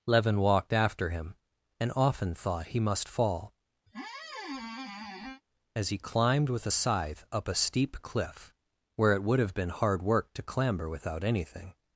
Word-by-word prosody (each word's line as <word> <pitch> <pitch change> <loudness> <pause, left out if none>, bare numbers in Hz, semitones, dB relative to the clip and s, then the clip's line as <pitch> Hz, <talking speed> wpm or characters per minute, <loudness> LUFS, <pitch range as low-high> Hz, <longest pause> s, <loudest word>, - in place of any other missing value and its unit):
Levin 115 -3 +5
walked 100 0 +4
after 105 -6 +2
him 85 +2 -7 0.4
and 115 +2 -1
often 130 -9 +2
thought 85 -2 -4
he 120 - -2
must 105 -3 +1
fall, 105 -4 -1 2.2
as 105 -5 -1
he 100 - -2
climbed 125 +8 +2
with 115 -3 -2
a - - -1
scythe 90 -6 +1
up - - -3
a - - -1
steep 130 +1 +2
cliff - - -6 0.4
where 110 -2 +6
it 100 - -1
would 120 +6 +3
have 100 -6 0
been 90 -3 -2
hard 100 -2 +1
work 110 +1 +1
to - - -8
clamber 115 -12 -1
without 80 +2 -6
anything. 95 -3 -3
100 Hz, 155 wpm, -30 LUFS, 90-115 Hz, 2.2 s, where